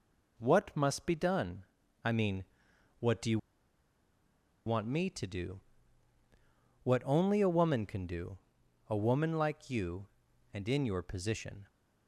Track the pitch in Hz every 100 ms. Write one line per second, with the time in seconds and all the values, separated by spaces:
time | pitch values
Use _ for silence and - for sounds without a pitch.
0 | _ _ _ _ 113 175 - - 143 -
1 | - 165 175 185 95 95 - _ _ _
2 | 117 113 104 95 92 _ _ _ _ _
3 | 117 113 117 110 _ _ _ _ _ _
4 | _ _ _ _ _ _ 110 113 107 147
5 | 185 - 92 92 90 95 _ _ _ _
6 | _ _ _ _ _ _ _ _ 127 123
7 | 139 147 196 208 196 170 165 131 101 101
8 | 90 85 95 95 _ _ _ _ - 107
9 | 110 131 160 160 151 147 - 123 87 90
10 | 98 _ _ _ _ 104 98 143 131 92
11 | - 98 95 107 - 101 98 _ _ _